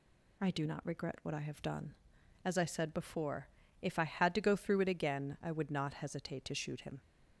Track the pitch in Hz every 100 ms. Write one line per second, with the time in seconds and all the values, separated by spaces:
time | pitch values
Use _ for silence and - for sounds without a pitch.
0 | _ _ _ _ 190 175 156 151 170 165
1 | 165 - 160 151 151 143 151 151 151 -
2 | - - - - 185 180 165 - 160 170
3 | - - 147 139 - - - - 185 -
4 | 156 - 180 208 208 202 - 196 185 175
5 | 151 139 139 143 165 156 143 143 139 -
6 | 143 139 - 135 - 147 - 131 139 131
7 | - _ - -